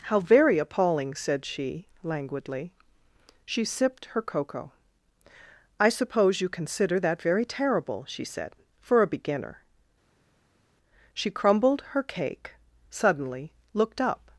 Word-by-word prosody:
'How 210 -2 +2
very 235 - +7
appalling!' 150 -4 0
said 140 -3 -2
she, 140 +5 -6 0.2
languidly. 140 0 -6 0.7
She 230 - -1
sipped 260 +3 -1
her 225 - -3
cocoa. 150 -9 -6 1.1
'I 210 +1 +7
suppose 220 -6 +2
you 185 - -1
consider 180 +3 -1
that 170 -2 0
very 180 +8 +2
terrible?' 275 +2 -2
she - - -8
said. - - -9 0.2
'For 240 -3 +4
a 210 - +5
beginner.' 150 -4 -6 1.5
She 210 - -2
crumbled 215 +8 +4
her 275 - 0
cake. 190 - -7 0.4
Suddenly 135 +1 0 0.2
looked 220 +4 0
up. 255 - -1
185 Hz, 120 wpm, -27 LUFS, 150-225 Hz, 1.5 s, very